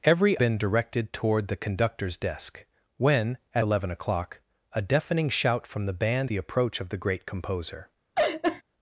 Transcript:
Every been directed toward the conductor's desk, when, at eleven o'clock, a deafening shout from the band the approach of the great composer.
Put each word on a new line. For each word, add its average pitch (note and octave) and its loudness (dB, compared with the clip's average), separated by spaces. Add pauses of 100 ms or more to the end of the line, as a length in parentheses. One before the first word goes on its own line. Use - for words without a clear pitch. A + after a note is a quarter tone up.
Every F3 4
been A#2 4
directed A2 0
toward G#2+ 0
the G2+ -2
conductor's G2+ -2
desk, - -4 (320)
when, B2 2 (180)
at A#2 4
eleven G2+ 2
o'clock, F2 -4 (320)
a A2 -2
deafening D#3 0
shout A#2+ 0
from G#2 -4
the G2 -2
band A#2+ 0
the A2+ -2
approach A#2 -2
of F#2 -8
the G2+ -4
great F#2+ -4
composer. F2+ -6 (920)